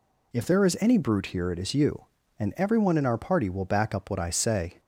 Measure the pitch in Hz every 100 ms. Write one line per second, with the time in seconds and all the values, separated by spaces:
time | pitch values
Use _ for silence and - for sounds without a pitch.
0 | _ _ _ 120 113 185 190 175 220 247
1 | 120 104 - 92 87 87 98 135 135 -
2 | - _ _ _ 104 - 196 226 202 160
3 | 135 117 - 185 101 95 95 101 107 101
4 | - 95 85 - 117 107 85 -